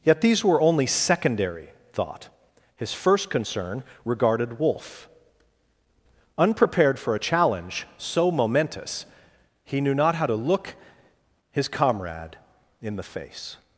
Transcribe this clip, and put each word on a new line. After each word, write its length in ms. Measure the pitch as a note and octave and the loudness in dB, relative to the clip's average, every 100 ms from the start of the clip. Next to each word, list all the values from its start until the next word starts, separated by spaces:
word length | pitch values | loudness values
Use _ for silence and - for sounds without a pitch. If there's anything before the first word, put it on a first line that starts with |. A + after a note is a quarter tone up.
Yet 180 | D#3 D#3 | 4 4
these 220 | A3+ A3 | 4 4
were 180 | G3+ D3+ | 4 4
only 240 | D#3+ D#3+ C3 | 4 4 0
secondary 800 | - - F3 D3 A2 F#2 E2+ C#2+ - _ | 0 2 2 2 0 -2 -4 -16 -20 _
thought. 360 | - E2 - - _ _ _ _ | -4 -4 -6 -18 _ _ _ _
His 180 | _ A2 | _ -10
first 360 | - F3+ G3 - | -2 2 2 0
concern 540 | C3 G#2+ G#2+ F2+ A#2 - - | -4 -4 -6 -6 -8 -12 -10
regarded 560 | A2+ A#2 A#2+ A2+ A#2+ A#2 | -6 2 2 2 -2 -2
Wolfe. 480 | D3+ G#2+ - - - _ _ _ _ _ _ _ _ _ _ _ _ - | -2 -2 -10 -20 -20 _ _ _ _ _ _ _ _ _ _ _ _ 0
Unprepared 600 | F#3 A3+ - - C#3+ C3 | 0 4 2 6 4 2
for 180 | - | -2
a 40 | G#2+ | -4
challenge 680 | - E3+ E3 F#2+ F2 - - - | 0 2 2 0 -6 -12 -14 -14
so 340 | - E3 F3+ | -4 0 2
momentous, 760 | D#3+ A2+ C3 D#3 - - - - - _ _ _ _ | 2 2 2 0 -6 -10 -12 -14 -20 _ _ _ _
he 160 | - C#3 | -6 -2
knew 120 | C#3 | 0
not 220 | C#3 D#3 | 2 0
how 100 | E3 | 0
to 100 | D3 | -2
look 400 | A2 C3 F#3+ - - - _ _ _ _ _ _ | 0 0 -2 -2 -18 -20 _ _ _ _ _ _
his 160 | C#3+ C3+ | -4 -4
comrade 680 | - C#3 G#2+ F2+ D#2+ D#2+ - _ _ _ _ | 0 0 0 -6 -10 -14 -18 _ _ _ _
in 140 | A2 | -8
the 80 | G2+ | -8
face. 540 | - F2+ C#2 - - - _ | -8 -12 -12 -14 -16 -18 _